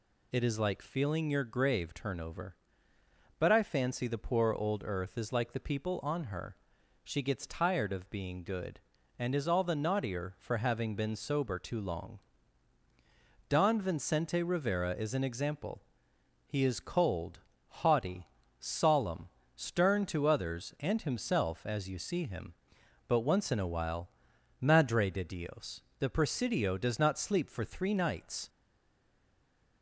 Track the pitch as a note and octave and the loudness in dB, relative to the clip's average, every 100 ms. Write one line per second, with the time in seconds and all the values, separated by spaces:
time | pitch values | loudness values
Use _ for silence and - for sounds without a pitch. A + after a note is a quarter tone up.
0 | _ _ _ B2 A#2+ A2 G#2+ G2 - C3 | _ _ _ 0 2 2 0 0 -4 -2
1 | C#3+ D#3+ D#3 C#3+ A#2+ B2 C3+ A2 E2 - | 0 0 0 0 0 2 2 2 0 -6
2 | G#2+ F2 E2 F2+ F#2+ - _ _ _ _ | -6 -4 -4 -6 -10 -12 _ _ _ _
3 | _ _ _ _ E3 A3 G#3 C#3+ B2+ - | _ _ _ _ 4 4 2 0 0 -2
4 | A#2+ A2 - A#2 A2+ - G#2+ G#2 G#2 F#2+ | -4 -4 0 2 2 2 -2 -2 -2 -2
5 | F#2 - A2 A#2+ A#2+ - - C#3 F3+ F#3 | -2 -6 -2 -2 -2 -6 -4 -4 -2 -4
6 | C#3+ F3 B2+ F#2 F#2+ - _ _ _ _ | -4 -4 -6 -8 -8 -14 _ _ _ _
7 | - D3 B2+ B2+ - - E3+ F3+ G2+ F#2+ | -6 -4 -2 -4 -6 0 0 2 0 -2
8 | F#2 G2+ F#2 F2+ F2 F#2 F2+ - _ _ | -4 -6 -6 -6 -6 -6 -6 -12 _ _
9 | _ - B2 C#3 D3 F3 F3+ D3+ D#3 G3+ | _ -6 -2 0 2 2 2 0 0 0
10 | B2 F2+ F2+ - - A#2 B2 A2+ A2+ G#2 | 0 -4 -4 -10 -4 0 0 0 -2 0
11 | G#2+ A2 - D3 B2+ F2+ - A#2 F#2+ E2+ | -2 -2 -2 -2 0 -4 -4 -4 -2 -4
12 | F#2 G2 _ _ _ _ _ _ _ _ | -6 -16 _ _ _ _ _ _ _ _
13 | _ _ _ _ _ C#3+ G3+ A3+ F#3+ D#3 | _ _ _ _ _ 2 4 2 0 -2
14 | - D#3 E3 F3 F3 F3 C3 F2+ F2+ - | 0 0 0 -2 0 0 0 0 0 -2
15 | A2 C3 C3+ A#2+ C#3+ D3+ G2+ - _ _ | -2 -2 -2 -2 -4 -4 -8 -10 _ _
16 | _ _ _ _ _ C#3 C3 A#2+ - - | _ _ _ _ _ 0 2 0 -2 2
17 | E3 F2 E2+ - _ _ _ - E3 D3 | 2 2 -4 -10 _ _ _ 0 4 4
18 | F#2 F#2 - _ _ _ - - D#3+ D3+ | 2 -8 -14 _ _ _ -10 2 4 4
19 | G2+ D#2+ F2+ _ _ - - - F#3 G#3 | 2 -4 -10 _ _ -14 -6 2 4 4
20 | G3 D#3 D3 C#3+ E2+ E2+ - - D3+ A3 | 0 2 4 4 2 -4 -8 -6 -2 0
21 | D3 A#2+ - F3 E2+ E2+ - G#2+ F#2 F#2 | 0 -4 0 2 2 -2 -4 -4 -4 -8
22 | - F3 C#3+ F2 F2+ - _ _ _ _ | -4 -4 -4 -6 -10 -16 _ _ _ _
23 | - A#2+ A#2+ G3 - A2 F#2 E2+ E2 E2+ | 0 2 4 2 2 0 0 0 -2 -4
24 | E2+ _ _ _ _ _ C3 D#3+ C3+ A2+ | -6 _ _ _ _ _ 4 6 6 2
25 | G2 F#2+ F2 F2+ E2+ - - - _ _ | 2 0 -4 -6 -8 -10 -14 -16 _ _
26 | C3 - D3+ - B3 G3 G2+ F#2+ A#2+ A2+ | -2 0 0 0 -2 2 0 2 0 2
27 | D3+ - - G3+ - - G#2+ - F#3+ G#3 | 2 2 0 0 0 -6 -6 -4 -2 0
28 | E3+ F2+ - - - _ _ _ _ _ | 0 -2 -8 -12 -12 _ _ _ _ _
29 | _ _ _ _ _ _ _ _ | _ _ _ _ _ _ _ _